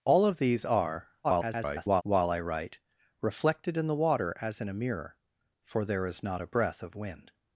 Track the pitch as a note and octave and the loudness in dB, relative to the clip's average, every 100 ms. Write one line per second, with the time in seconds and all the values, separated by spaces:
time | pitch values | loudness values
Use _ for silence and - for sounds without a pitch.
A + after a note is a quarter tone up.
0 | - E3 G#3 F3+ B2+ A#2+ - A2+ E2 D#2+ | 6 6 6 4 2 2 2 2 2 -4
1 | - _ D3+ F2 A2+ A2+ D2+ D2 G2+ F#2+ | -12 _ 0 2 0 -4 -4 -4 2 2
2 | G2+ G2 F2 E2+ E2+ D#2+ E2 - _ _ | 4 2 4 0 -2 -4 -6 -14 _ _
3 | _ _ A2 - D#3 D#3 - E3 D#3 D3+ | _ _ -4 0 0 0 -4 -2 -2 0
4 | D#3+ C3 F2 - A2+ G#2 G2+ G2 B2 F#2+ | 2 2 -2 -4 -6 -4 -6 -4 -4 -4
5 | - _ _ _ _ _ - A2+ G#2 F#2+ | -8 _ _ _ _ _ -6 -4 -2 -2
6 | F#2 E2+ G2+ F2+ E2+ A#2+ G2 - - G#2 | -2 -4 -6 -6 -2 -2 -2 -4 -12 -10
7 | G#2 D#2 - _ _ | -10 -12 -20 _ _